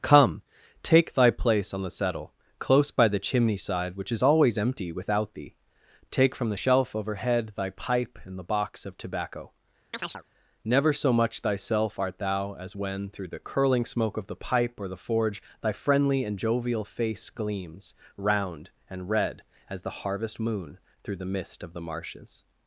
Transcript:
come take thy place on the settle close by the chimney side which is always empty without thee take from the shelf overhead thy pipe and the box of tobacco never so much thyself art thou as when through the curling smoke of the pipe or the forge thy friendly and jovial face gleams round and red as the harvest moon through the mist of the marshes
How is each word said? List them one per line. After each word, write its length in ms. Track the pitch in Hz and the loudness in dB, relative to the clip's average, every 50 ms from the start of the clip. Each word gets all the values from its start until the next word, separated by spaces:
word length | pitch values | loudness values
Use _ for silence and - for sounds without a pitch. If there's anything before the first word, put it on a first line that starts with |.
come 400 | - - 143 147 135 98 80 - _ _ _ - - _ _ - | 8 10 10 10 10 8 2 -6 _ _ _ -20 -20 _ _ -12
take 320 | - - 160 165 165 - _ | 2 6 6 6 6 4 _
thy 160 | 135 123 120 | 4 4 4
place 440 | 113 - - 120 110 104 95 - - | 4 4 0 2 2 2 0 -2 -6
on 100 | 98 95 | -6 -6
the 80 | 90 | -6
settle 420 | - - 98 92 87 78 78 - _ _ _ _ _ _ | -4 -2 -4 -2 -2 -6 -10 -10 _ _ _ _ _ _
close 320 | - - 135 143 143 - | 2 4 4 4 4 2
by 160 | - - 120 | 4 4 4
the 120 | 107 101 98 | 6 4 0
chimney 380 | - - - 123 120 113 104 | -2 0 2 2 2 2 2
side 400 | 95 - - 95 90 90 90 95 | -2 -4 -4 -2 -2 -2 -4 -6
which 140 | 98 95 - | -8 -6 -4
is 100 | 117 101 | -2 2
always 340 | 127 139 156 160 151 123 92 | 4 4 6 6 4 4 4
empty 360 | 104 104 123 127 - 95 85 | 2 0 0 -2 -2 -6 -6
without 420 | 80 92 95 - 104 104 107 - _ | -6 -6 -2 -2 0 0 -2 -4 _
thee 220 | - 73 67 _ _ _ _ _ _ _ _ _ _ - _ | -14 -14 -14 _ _ _ _ _ _ _ _ _ _ -16 _
take 260 | - - 131 131 - | 2 2 2 2 2
from 140 | - 127 110 | -2 -2 -2
the 80 | 104 | -2
shelf 400 | - - 131 127 135 127 - - | -2 2 2 2 2 2 0 -4
overhead 580 | 110 101 107 104 98 - 123 120 120 113 107 104 | -6 -4 -4 -6 -4 0 0 0 0 0 -4 -6
thy 120 | - 98 95 | -6 -6 -6
pipe 500 | - - - - 123 123 123 - _ - - | -6 -8 -4 -2 -2 -2 -2 -4 _ -16 -12
and 140 | 95 92 | -10 -10
the 120 | 92 90 - | -10 -4 -2
box 360 | 107 104 104 - - - - | 0 0 0 -2 -6 -10 -12
of 120 | 101 90 | -12 -12
tobacco 540 | - - 95 92 90 85 - - 80 76 - _ _ _ _ _ _ _ _ - 131 - - - 90 - _ _ _ _ _ _ _ _ | -10 -10 -8 -6 -6 -6 -8 -10 -12 -14 -14 _ _ _ _ _ _ _ _ -12 -10 -10 -10 -10 -12 -16 _ _ _ _ _ _ _ _
never 260 | 110 120 135 139 156 | 2 2 4 4 2
so 220 | 139 - - 139 120 | 0 2 2 2 4
much 260 | 117 117 113 - - | 4 2 2 0 -4
thyself 580 | - 107 104 98 - - 113 107 110 113 - | -2 -2 -2 -2 -2 -2 0 0 0 0 -2
art 220 | - 98 92 90 _ | -4 -6 -6 -4 _
thou 340 | 104 98 98 98 98 101 101 | -2 -2 -2 -2 -2 -4 -6
as 200 | 69 92 92 - | -8 -10 -10 -6
when 360 | 98 101 98 98 98 101 98 | -4 -4 -2 -2 -4 -4 -6
through 180 | - - 98 | -8 -10 -10
the 120 | 85 85 - | -8 -8 -10
curling 460 | _ - - 139 139 135 131 123 117 | _ -4 0 2 4 4 4 2 2
smoke 320 | - - 120 113 110 - | 0 0 0 0 0 0
of 80 | 110 101 | -4 -6
the 100 | - 95 | -6 -10
pipe 440 | _ - - 127 123 120 120 _ - | _ -4 0 0 0 0 0 _ -8
or 80 | 101 | -8
the 100 | 92 92 | -8 -8
forge 420 | - - - 113 113 113 110 101 - _ - - _ | -10 -4 -2 0 2 2 0 -2 -6 _ -18 -18 _
thy 100 | - 110 | -4 -4
friendly 520 | 104 - - 143 139 143 143 139 135 135 123 | -4 0 2 2 4 4 4 4 2 0 0
and 160 | 104 104 | -2 -4
jovial 480 | 95 - 110 117 123 120 123 117 110 107 | -2 0 0 0 0 0 -2 -2 -2 -4
face 420 | - - - 117 110 110 - - | -6 -4 -2 -2 -2 -2 -6 -10
gleams 680 | - _ - 107 107 104 98 92 82 80 101 - - - _ - - _ | -14 _ -6 -4 -2 -2 -4 -6 -8 -12 -14 -16 -16 -16 _ -20 -20 _
round 540 | - 98 104 104 104 101 92 85 73 - - _ _ _ _ | -2 0 2 2 2 0 -4 -6 -10 -14 -16 _ _ _ _
and 200 | 95 92 92 90 | -8 -8 -4 0
red 320 | 107 107 101 82 69 67 - _ _ _ _ _ | 0 0 0 0 -4 -10 -20 _ _ _ _ _
as 120 | 98 92 | -10 -6
the 240 | - 95 - - - | -6 -8 -8 -4 -4
harvest 340 | 101 98 98 110 107 - - | -4 -2 -2 -4 -6 -4 -4
moon 380 | 110 113 110 101 87 73 87 - _ _ _ _ _ | -2 -2 -2 -4 -6 -8 -14 -18 _ _ _ _ _
through 140 | - 101 | -8 -6
the 140 | 85 92 92 | -4 -4 -2
mist 300 | 95 98 85 - - - | -2 -4 -4 -6 -10 -12
of 120 | - 85 82 | -12 -10 -8
the 80 | 85 | -8
marshes 640 | 82 82 78 82 85 - - - - - - - _ _ _ _ _ | -6 -6 -6 -6 -8 -10 -14 -14 -18 -18 -20 -20 _ _ _ _ _